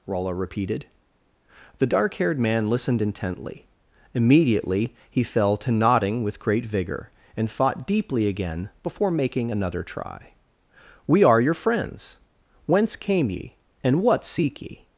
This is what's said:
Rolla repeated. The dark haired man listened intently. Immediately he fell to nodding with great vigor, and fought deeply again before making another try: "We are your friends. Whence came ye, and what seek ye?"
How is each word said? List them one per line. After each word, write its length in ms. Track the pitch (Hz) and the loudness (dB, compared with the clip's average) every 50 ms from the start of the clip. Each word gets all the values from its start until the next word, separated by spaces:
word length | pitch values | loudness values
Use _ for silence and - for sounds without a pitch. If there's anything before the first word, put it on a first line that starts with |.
| _ | _
Rolla 280 | - 98 90 92 92 87 | -6 -4 -4 -4 -4 -4
repeated. 540 | 90 95 90 - 104 98 - 110 147 - _ _ _ _ _ _ _ _ _ _ _ _ _ - - - - _ | -4 -6 -6 -4 -6 -4 -4 -4 -6 -8 _ _ _ _ _ _ _ _ _ _ _ _ _ -20 -20 -20 -20 _
The 100 | _ 131 | _ 0
dark 280 | 127 - 190 214 202 - | 2 2 2 0 0 -2
haired 240 | - 180 175 160 135 | -2 -2 -2 0 0
man 300 | 117 110 113 113 110 107 | 0 2 2 2 2 0
listened 320 | 117 123 - - 123 110 | 0 0 0 0 0 0
intently. 680 | 107 104 98 - - 92 90 - - - - - - _ _ _ _ _ _ _ _ _ _ | 0 -2 -2 -4 -6 -6 -6 -6 -10 -12 -12 -14 -20 _ _ _ _ _ _ _ _ _ _
Immediately 840 | 123 117 117 139 165 165 127 110 - - 71 92 98 113 127 - _ - _ | 2 6 6 6 6 6 4 2 0 0 0 0 0 -2 -4 -6 _ -20 _
he 140 | _ 135 117 | _ -2 -2
fell 340 | - - 117 104 101 104 | 0 0 2 2 2 2
to 140 | 104 - 131 | 0 0 0
nodding 520 | 117 110 110 117 123 120 101 98 110 123 113 | 2 4 4 4 4 4 2 0 -2 -2 -4
with 160 | 101 - - | -4 -6 -4
great 260 | - 113 104 117 120 | -2 0 0 0 -2
vigor, 460 | 110 107 98 90 - - - - - _ _ _ _ - | -2 -4 -4 -2 -2 -6 -8 -10 -14 _ _ _ _ -4
and 120 | - 110 110 | -4 -4 -4
fought 380 | - - 131 131 - - 127 | 0 0 0 0 0 -4 -4
deeply 400 | - 202 214 208 - 139 117 107 | -2 -2 -2 -2 -2 -2 0 0
again 420 | 101 95 104 95 85 80 82 92 110 _ _ - | 0 0 -2 -4 -4 -4 -6 -8 -8 _ _ -10
before 280 | 170 - - 208 190 | -10 -4 -2 -2 0
making 400 | 170 156 135 127 - 135 120 117 | 0 0 -2 -2 -2 -2 -2 -2
another 340 | 110 101 98 90 87 87 | -2 -2 -2 -2 -4 -6
try: 520 | - - - - - 50 50 50 - - _ _ _ _ _ _ _ _ _ _ - - - _ _ | -8 -8 -10 -10 -10 -10 -14 -16 -18 -20 _ _ _ _ _ _ _ _ _ _ -20 -20 -20 _ _
"We 160 | - 151 202 | 2 4 6
are 180 | 196 135 113 113 | 6 6 6 6
your 140 | 120 147 165 | 4 2 -2
friends. 640 | - - 226 233 202 120 - - - - - - _ _ _ _ _ _ _ _ _ _ | -2 -2 -2 -2 -2 -4 -6 -10 -14 -16 -18 -20 _ _ _ _ _ _ _ _ _ _
Whence 320 | - 156 196 220 214 - | 0 2 2 2 0 -2
came 340 | - - - 196 185 143 104 | -8 -4 -2 0 0 0 -2
ye, 280 | 90 - - - _ _ _ _ _ _ - | -4 -6 -10 -14 _ _ _ _ _ _ 0
and 180 | 131 131 165 | 2 2 4
what 220 | 202 247 202 - - | 4 2 2 2 -2
seek 360 | - - - 165 131 - - | -6 -4 -2 -2 -2 -4 -8
ye?" 260 | - - - - _ _ _ | -16 -16 -16 -18 _ _ _